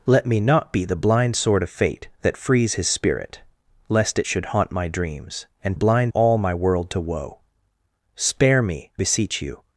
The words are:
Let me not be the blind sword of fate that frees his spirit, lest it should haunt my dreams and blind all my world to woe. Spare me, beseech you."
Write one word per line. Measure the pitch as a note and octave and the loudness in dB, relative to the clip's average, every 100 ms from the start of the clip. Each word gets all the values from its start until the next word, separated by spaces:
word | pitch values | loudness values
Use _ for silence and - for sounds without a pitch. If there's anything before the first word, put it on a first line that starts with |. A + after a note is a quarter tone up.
| - | 4
Let | B2+ | 4
me | B2 A2 | 4 0
not | A2 D#3 - | 2 2 0
be | G#2+ | -4
the | F2+ | -2
blind | E2+ G#2 A2+ B2 | 0 2 2 0
sword | A#2 A2+ G2 | 0 2 2
of | F#2 | 0
fate | - F#2 - - _ | -2 -2 -2 -14 _
that | F2+ | -2
frees | - - B2 A2+ | -2 0 2 2
his | - E2+ | -2 -2
spirit, | - F#2+ B1 G1+ - - _ _ _ _ | 0 -2 -2 -8 -18 -20 _ _ _ _
lest | A2 G#2+ - | 0 0 -2
it | |
should | - F#2+ - | -2 -4 -2
haunt | G#2+ F#2+ | -2 -2
my | F#2 F2 | -4 -4
dreams | E2+ E2+ D2 - - - _ | -4 -6 -8 -12 -16 -16 _
and | G2 | -6
blind | F2+ G#2+ A#2 B2 | 0 2 2 2
all | - A#2 A2+ | 2 2 2
my | F#2 | 0
world | F2 F#2 F2+ F2 | 0 2 0 -2
to | F#2+ | -6
woe. | E2 D#2+ C#2+ - _ _ _ _ _ _ _ - | -4 -6 -8 -14 _ _ _ _ _ _ _ -6
Spare | - - C3+ C3+ | -6 2 4 4
me, | G#2+ D#2 - | 2 -4 -10
beseech | - F#2 - G2+ - | -6 -2 -2 -2 -4
you." | C#2 - _ | -8 -12 _